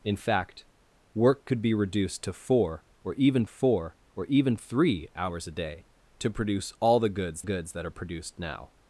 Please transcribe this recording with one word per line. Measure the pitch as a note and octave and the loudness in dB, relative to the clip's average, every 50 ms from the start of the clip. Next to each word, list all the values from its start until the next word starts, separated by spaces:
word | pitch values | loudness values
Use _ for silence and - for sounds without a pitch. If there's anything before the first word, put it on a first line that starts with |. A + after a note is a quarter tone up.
| _ | _
In | G#2+ G2+ | -2 -2
fact, | - - A#2 G#2+ F#2+ F2 - - - - _ _ _ _ _ _ _ _ _ _ | -2 0 0 0 0 0 -4 -12 -20 -20 _ _ _ _ _ _ _ _ _ _
work | G#2+ A2+ B2+ C3+ - _ | 4 4 4 4 4 _
could | - C3 A#2 | -2 -2 0
be | G#2+ A#2 A2 | 2 2 2
reduced | G#2 G#2 F#2+ F#2 G#2 G2 F2+ - - - | 2 0 0 2 0 0 0 -2 -8 -8
to | G2+ F#2 | -10 -10
four | - - - C3 B2 G2+ E2 D#2+ D#2 _ _ _ _ - | -10 0 2 2 2 2 0 -2 -10 _ _ _ _ -10
or | F#2+ F2 | -8 -2
even | C#3+ C3 C#3 C3 B2+ A2+ | 2 2 4 4 2 0
four | - - - - C3 A#2 F2+ E2 D#2 - _ _ _ _ | -2 -2 0 2 2 2 2 0 -6 -12 _ _ _ _
or | G2+ F#2 | -10 -4
even | - C#3 C#3 C3+ C3+ A#2 | 2 2 2 4 2 0
three | G#2+ - - A2+ B2+ F3 E3+ G#2 D#2+ D2 - _ | -2 -4 -4 0 2 2 2 0 -2 -6 -10 _
hours | F2 F2+ F#2 F2 E2+ - | -6 -6 -4 -4 -6 -10
a | F2 | -8
day, | D2+ F2 E2 D#2 D2 D2+ - _ _ _ _ _ _ _ | -8 -6 -6 -6 -8 -12 -18 _ _ _ _ _ _ _
to | - A#2 | -4 -4
produce | G2+ - A2 G#2 G2+ F#2+ - - - _ | -2 0 0 0 0 -2 -2 -6 -6 _
all | A2+ A#2 A#2+ A#2+ | 4 6 6 6
the | A2+ G#2+ | 4 2
goods | F#2+ G2+ F#2 F2 D#2+ E2 | 0 -2 -4 -4 -6 -8
goods | - G#2 G2 F2+ E2 E2 | -4 -4 -4 -4 -4 -8
that | - E2+ E2+ | -8 -8 -8
are | E2 | -8
produced | - - F2+ E2+ F2 E2 D#2 - _ - | -8 -8 -8 -8 -8 -10 -10 -12 _ -8
now. | F2 D#2 - - - - _ _ _ | -8 -8 -8 -10 -14 -18 _ _ _